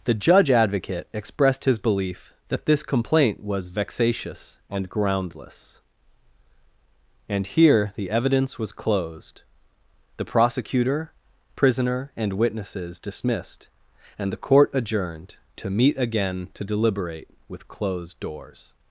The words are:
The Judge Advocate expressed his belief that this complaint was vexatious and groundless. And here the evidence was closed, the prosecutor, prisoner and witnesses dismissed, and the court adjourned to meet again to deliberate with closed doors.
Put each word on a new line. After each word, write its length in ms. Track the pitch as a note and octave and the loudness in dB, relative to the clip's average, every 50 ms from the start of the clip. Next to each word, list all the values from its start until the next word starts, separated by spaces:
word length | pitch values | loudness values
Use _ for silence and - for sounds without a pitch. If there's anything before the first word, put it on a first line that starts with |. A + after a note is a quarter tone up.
| _ | _
The 80 | - A#2 | 0 -2
Judge 340 | G#2 - D#3+ F3 G3 F#3 C#3 | 2 4 6 6 6 6 6
Advocate 560 | B2+ A#2 A2+ G#2 G2 F#2+ - - F#2 E2+ - _ - | 4 4 4 2 0 -4 -4 -4 -6 -6 -8 _ -10
expressed 520 | G#2+ - - - - C#3+ C3+ C3 - - | -8 -8 -8 0 2 2 2 2 2 2
his 120 | C#3 A#2+ | 0 0
belief 560 | G#2+ - A#2 G2+ G2 F#2+ F#2 F2 - - - _ _ _ | 2 2 0 2 2 0 -2 -4 -8 -14 -20 _ _ _
that 180 | _ - - _ | _ -6 -2 _
this 160 | - D#3 C#3+ | 2 2 2
complaint 640 | - - - A#2+ A2+ - D#3 D#3+ D3 A2 G2 - - | 2 -2 0 -2 0 2 2 4 4 2 0 -2 -4
was 240 | G2+ G2 G2 F#2 | -4 -4 -2 -4
vexatious 920 | F#2 F2+ G#2 G2+ - - - A#2+ A#2+ A#2 - - F2 D2+ - - - - _ _ | -4 -4 -4 -4 -4 0 0 0 0 0 -2 -6 -10 -10 -12 -16 -18 -18 _ _
and 220 | _ G2+ G2 F#2+ F2+ | _ -6 -4 -4 -4
groundless. 920 | - A2 G#2 G2 G2 F#2+ F#2 F2 D#2+ - B1+ - - - - - - - _ _ _ _ _ _ _ _ _ _ _ _ _ _ _ _ _ _ _ _ _ _ _ _ _ _ _ _ _ - | -2 0 0 2 0 0 -2 -4 -8 -14 -16 -16 -16 -16 -16 -18 -20 -20 _ _ _ _ _ _ _ _ _ _ _ _ _ _ _ _ _ _ _ _ _ _ _ _ _ _ _ _ _ -2
And 160 | G#2 G2 G2 | -2 -2 -2
here 480 | - - D#3+ E3 D#3 B2+ G#2+ G#2 G2+ - | 0 4 6 6 8 8 6 2 0 -4
the 140 | - G2+ F2 | -6 -4 0
evidence 480 | G#2 A#2 A#2+ C3+ C3+ C3+ C3+ B2+ - | 0 0 2 2 2 2 0 -2 -4
was 140 | - A2+ G#2 | -6 -6 -6
closed, 720 | - - - A#2 G#2 G2 E2+ E2 D#2+ D#2 - - - - _ _ _ _ _ _ _ _ _ _ _ _ _ _ _ | -6 -4 0 0 0 0 0 -4 -10 -12 -16 -16 -18 -18 _ _ _ _ _ _ _ _ _ _ _ _ _ _ _
the 80 | - G#2+ | -10 -10
prosecutor, 840 | - - A#2 A#2 A#2+ - B2+ A2 - - B2+ A#2+ B2+ C#3 D3+ D#3+ - _ _ _ _ _ _ _ _ _ | 0 4 4 4 4 2 -4 -6 -2 0 0 2 0 -2 -4 -6 -10 _ _ _ _ _ _ _ _ _
prisoner 560 | - C#3 C3 A#2+ B2 B2 B2 B2+ B2+ C#3 C#3+ _ | 2 4 4 4 2 0 0 -2 -4 -6 -8 _
and 160 | A2+ A2 G#2 F#2+ | -4 -2 -2 0
witnesses 680 | G2 A2+ A#2 G2 A2 G2 - - F#2+ F2+ F2 F2+ - | 2 0 0 0 -4 -8 -6 -8 -8 -8 -8 -10 -10
dismissed, 680 | - G#2 - - - B2 A#2 F2+ - - - - - _ _ _ _ _ _ _ _ - - | -10 -10 -8 -4 -2 -2 -2 -2 -4 -10 -14 -16 -18 _ _ _ _ _ _ _ _ -20 -10
and 160 | - G2+ G2 G2+ | -4 -4 -4 -4
the 100 | - - | -4 0
court 280 | - C3+ C#3 C#3+ - - | 4 6 6 6 6 2
adjourned 600 | C3+ A#2+ - A2 G#2 F#2 E2+ E2 D#2+ E2 - - _ _ _ _ | -4 -2 -2 -2 -2 -2 -4 -6 -10 -14 -18 -20 _ _ _ _
to 120 | - - G2+ | -10 -6 -4
meet 300 | F#2+ G#2+ B2 C#3+ D3+ C3 | 0 2 2 2 2 0
again 480 | C3 A#2+ A2 G#2+ G2 F#2+ F#2 F#2 F2+ - _ | -4 -2 -2 -2 -2 -2 -4 -6 -8 -10 _
to 80 | - G2+ | -10 -6
deliberate 640 | F#2+ G#2+ G#2+ A2+ A2+ G2 G2+ F2+ E2+ D#2+ D#2+ - _ _ _ _ | -4 -2 0 0 0 0 -2 -6 -6 -8 -10 -14 _ _ _ _
with 200 | _ F2+ - - | _ -14 -14 -14
closed 520 | _ - - G#2+ G2 F#2 F2+ F2 E2+ - _ | _ -8 -6 -4 -4 -4 -4 -8 -10 -10 _
doors. 540 | - E2 D#2 D2+ C#2 C2 - - - - _ _ _ _ | -8 -8 -8 -10 -14 -16 -18 -20 -20 -20 _ _ _ _